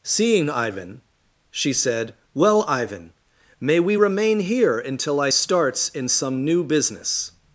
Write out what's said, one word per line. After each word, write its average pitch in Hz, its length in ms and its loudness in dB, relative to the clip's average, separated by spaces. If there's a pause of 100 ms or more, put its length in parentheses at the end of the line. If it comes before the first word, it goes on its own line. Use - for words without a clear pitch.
Seeing 208 460 2
Ivan, 107 520 -6 (500)
she - 220 -2
said: 117 420 -2 (180)
"Well, 208 340 4
Ivan, 101 460 -4 (460)
may 151 200 2
we 185 160 2
remain 208 480 2
here 185 380 2
until 135 400 -4
I 139 120 2
starts 156 640 0
in 131 180 -6
some 131 360 -2
new 165 200 0
business?" 135 680 -2 (220)